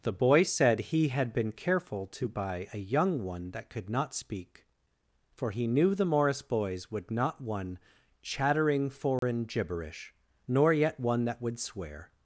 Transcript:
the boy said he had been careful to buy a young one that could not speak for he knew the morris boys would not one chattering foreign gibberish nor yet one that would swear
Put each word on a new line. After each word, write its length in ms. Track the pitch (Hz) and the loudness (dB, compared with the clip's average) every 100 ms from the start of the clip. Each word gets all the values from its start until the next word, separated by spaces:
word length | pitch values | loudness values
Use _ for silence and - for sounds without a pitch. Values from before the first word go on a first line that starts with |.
the 100 | 120 | -4
boy 300 | 95 127 147 | 2 6 6
said 360 | 185 - 131 110 | 4 4 4 4
he 300 | - 160 151 | 0 0 2
had 220 | 131 123 | 0 -2
been 200 | 110 110 | 0 -2
careful 560 | - 180 185 - 104 98 | -4 0 0 0 -8 -8
to 200 | - 120 | -6 -6
buy 400 | 104 98 90 95 | -4 -4 -4 -6
a 60 | 107 | -10
young 440 | 95 135 190 151 | -2 2 2 0
one 280 | 92 87 90 | -4 -6 -8
that 180 | 110 - | -10 -10
could 180 | 117 95 | -10 -4
not 280 | 120 143 | -4 -2
speak 500 | - - 98 - - _ _ _ _ _ _ _ | -8 -8 -10 -10 -20 _ _ _ _ _ _ _
for 200 | - 117 | -6 -4
he 160 | 101 117 | -2 2
knew 260 | 127 185 | 4 4
the 140 | 196 185 | 2 2
morris 340 | 147 143 135 | 4 2 0
boys 480 | - 113 101 90 - | -2 0 0 -4 -6
would 220 | 107 90 | -8 -4
not 280 | 113 139 - | -2 -2 -2
one 380 | 123 104 92 90 _ _ _ _ | -6 -4 -6 -10 _ _ _ _
chattering 680 | - - 139 151 151 143 139 | -10 -2 0 2 2 2 -2
foreign 540 | 131 143 127 123 117 | -2 -2 0 0 -2
gibberish 720 | 113 120 85 87 78 - - _ _ _ - | -2 -2 -2 -4 -6 -12 -18 _ _ _ 0
nor 260 | 127 156 | 4 4
yet 260 | 156 151 - | 4 2 0
one 260 | 120 120 | 0 2
that 160 | 120 117 | 0 -2
would 180 | 120 117 | -6 -6
swear 520 | - 101 80 73 - _ | -8 -8 -10 -10 -16 _